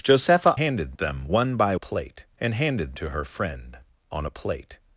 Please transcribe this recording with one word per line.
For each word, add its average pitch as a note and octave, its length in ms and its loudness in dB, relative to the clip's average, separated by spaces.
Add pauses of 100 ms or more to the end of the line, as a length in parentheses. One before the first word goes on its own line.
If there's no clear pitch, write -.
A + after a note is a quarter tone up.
Josepha D#3+ 540 6
handed A#2+ 440 -2
them C#2 300 -4
one A#2+ 280 2
by G2+ 200 2
plate - 520 -6 (120)
and A#2 160 -2
handed A2 420 -2
to D#2 140 -6
her D2 140 -6
friend C2 540 -8 (340)
on D2+ 140 -4
a D2 40 -4
plate. - 520 -8 (160)